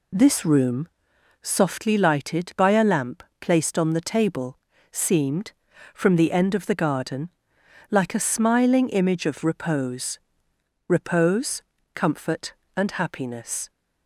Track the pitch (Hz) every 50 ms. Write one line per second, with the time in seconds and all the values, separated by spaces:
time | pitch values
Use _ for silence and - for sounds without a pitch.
0 | _ _ - 190 254 285 - - - 170 147 139 131 123 120 127 160 _ _ _
1 | _ _ _ _ _ _ _ _ - - - - 196 175 - - - 220 214 208
2 | 190 165 151 143 - - - 165 180 - - - 190 190 208 220 220 208 180 147
3 | 127 123 147 _ - _ _ _ - - 175 165 147 - - 185 160 160 160 165
4 | - - - 226 220 202 - 135 127 127 - _ _ _ _ _ _ _ - -
5 | - - 196 160 143 135 139 180 220 - _ _ _ _ _ - - - _ -
6 | - 196 180 165 165 151 - 180 180 196 190 196 - - 202 - 170 151 139 131
7 | 127 - 139 131 151 175 _ _ _ _ _ _ _ _ - - - _ 208 202
8 | 180 - - 214 - - - - 220 226 233 247 247 247 254 262 254 - - 196
9 | 185 185 185 175 - 226 - - - 160 156 _ - 160 156 139 131 127 123 127
10 | - - - _ _ _ _ _ _ _ _ _ _ _ _ _ _ - 180 156
11 | _ - 180 170 165 170 190 220 285 - - - _ _ _ _ _ _ _ -
12 | - 165 - - - - 160 - - - - _ _ _ _ - 202 208 - -
13 | 175 151 - - 135 123 120 117 113 - - - - - _ _ _ _ _ _
14 | _